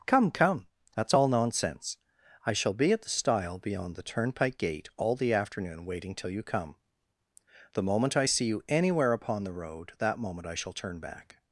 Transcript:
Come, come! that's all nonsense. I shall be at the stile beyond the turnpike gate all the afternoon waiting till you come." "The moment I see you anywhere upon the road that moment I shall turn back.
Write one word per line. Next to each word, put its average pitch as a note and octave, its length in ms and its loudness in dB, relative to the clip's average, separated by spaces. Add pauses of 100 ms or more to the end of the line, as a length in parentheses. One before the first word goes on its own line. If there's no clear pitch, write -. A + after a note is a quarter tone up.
Come, B3 260 6
come! - 360 2 (280)
that's - 180 2
all C#3 140 8
nonsense. A#2 680 0 (480)
I A2+ 80 2
shall G#2 200 2
be C#3 180 4
at A3 120 0
the - 60 -12
stile F#2 500 0
beyond F2+ 360 -4
the F#2 80 -10
turnpike B2+ 540 -2
gate D#2 400 -4
all A2 180 0
the B2 180 2
afternoon F2+ 520 -2
waiting F2+ 300 -6
till F#2 160 -6
you G2+ 100 -4
come." E2 340 -6 (960)
"The G2+ 100 0
moment G#2+ 320 2
I C3+ 120 2
see C3 200 0
you A2 240 -2
anywhere D#3 440 2
upon G#2+ 300 -4
the F#2 140 -6
road E2 400 -10
that A2 220 -2
moment F2 260 -6
I E2+ 80 -6
shall F2+ 200 -8
turn F2+ 260 -8
back. - 380 -14 (140)